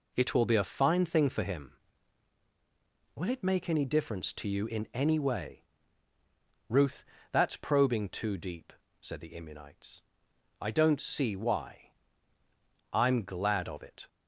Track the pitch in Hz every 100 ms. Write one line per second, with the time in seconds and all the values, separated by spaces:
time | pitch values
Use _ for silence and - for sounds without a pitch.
0 | _ - 123 131 113 110 98 - 139 180
1 | 175 160 143 - 92 82 69 _ _ _
2 | _ _ _ _ _ _ _ _ _ _
3 | _ - 185 254 185 185 - 156 135 151
4 | - 95 - - 101 101 104 110 107 123
5 | 147 156 139 110 73 - _ _ _ _
6 | _ _ _ _ _ _ _ 123 143 -
7 | - - - 139 175 - - 143 135 113
8 | 101 - 110 98 95 85 - - _ _
9 | - 78 82 82 80 76 73 - - -
10 | _ _ _ _ _ _ 107 110 160 143
11 | - - 123 98 110 98 - - - _
12 | _ _ _ _ _ _ _ _ _ 104
13 | 123 127 95 90 101 101 85 76 67 -
14 | - _